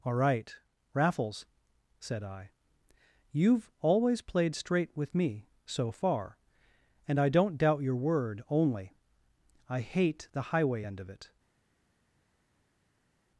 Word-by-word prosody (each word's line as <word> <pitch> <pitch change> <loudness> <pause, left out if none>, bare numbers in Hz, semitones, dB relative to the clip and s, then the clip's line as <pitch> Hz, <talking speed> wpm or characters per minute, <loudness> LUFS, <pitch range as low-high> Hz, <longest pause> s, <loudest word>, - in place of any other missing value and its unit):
"All 125 -1 -2
right, 130 -3 +1 0.4
Raffles," 140 - +1 0.5
said 105 - -6
I. 95 0 -12 0.8
"You've 220 - +3
always 220 +9 +4
played 170 -4 0
straight 175 -2 -1
with 145 +1 -4
me, 150 - -1 0.2
so 125 -5 -2
far, 145 - -2 0.7
and 145 -1 +1
I 140 0 +5
don't 175 +1 +4
doubt 155 0 +3
your 130 -1 0
word 125 -6 -1
only 130 -12 0 0.7
I 125 0 -2
hate 160 +6 -1
the 140 -2 -6
highway 135 -10 +1
end 95 -2 -10
of 95 - -14
it." 95 - -17
145 Hz, 120 wpm, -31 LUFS, 115-165 Hz, 0.8 s, I